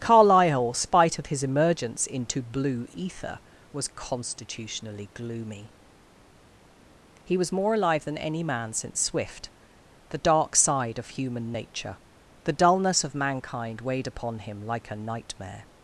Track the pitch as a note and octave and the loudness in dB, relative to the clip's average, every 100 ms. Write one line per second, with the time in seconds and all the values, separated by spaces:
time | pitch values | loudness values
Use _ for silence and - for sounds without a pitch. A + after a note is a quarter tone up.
0 | - A3+ G#3 F#3 F3+ C3+ A#2+ - - F#3 | 8 10 10 8 6 4 0 -2 4 6
1 | E3+ - - C#3+ C3+ C#3 E3 E3+ A#2 A#2 | 6 2 -6 -4 0 4 4 2 -2 -4
2 | - C3+ A#2 C#3 A#2+ C3 C#3 A#2+ B2 E3 | -4 -4 -4 -6 -4 -2 -2 -2 -6 -8
3 | F3+ - - - - - - C#3+ - - | -8 -8 -10 -10 -16 -20 -14 -10 -10 -10
4 | - B2+ A#2 - A2 - A2 - A2 G#2 | -8 -6 -6 -12 -12 -12 -10 -10 -10 -12
5 | G2+ - A#2+ A#2 A2 G2+ A2 - - - | -12 -10 -8 -8 -8 -12 -16 -20 -20 -20
6 | - - - - - - - - - - | -20 -20 -20 -20 -20 -20 -20 -20 -20 -20
7 | - - - F3+ F3 F#3+ G3+ A3 F3+ D#3 | -20 -20 -2 0 0 0 0 2 2 0
8 | - D3+ D#3 D#3+ E3 B2 A2+ A2 - - | -2 -6 -4 -4 -2 -4 -4 -6 -6 -4
9 | - D#3 G2 - - - - - - - | -2 -2 -4 -10 -18 -20 -20 -20 -20 -20
10 | - D3+ E3+ D#3 D3 - - C#3 A#2+ A2+ | -12 -2 4 4 4 2 4 2 -2 -6
11 | - - C3 A#2+ A2+ A2+ G#2+ - G#2 G2 | -10 -6 -6 -6 -6 -6 -8 -10 -10 -12
12 | - - - - - D3 F3 F#3+ F#3+ F3+ | -20 -20 -20 -6 -4 4 6 6 4 2
13 | C#3+ C#3+ C#3 C3+ - B2+ A#2 A2 B2 C3 | -2 -2 -2 -2 -6 -6 -6 -6 -4 -2
14 | C3 - A#2+ A2+ G2+ G2+ G#2+ A#2 - G#2+ | -4 -6 -6 -8 -10 -10 -6 -6 -6 -8
15 | A2 A2+ - - F#2+ G#2 - - | -6 -8 -10 -14 -12 -14 -18 -20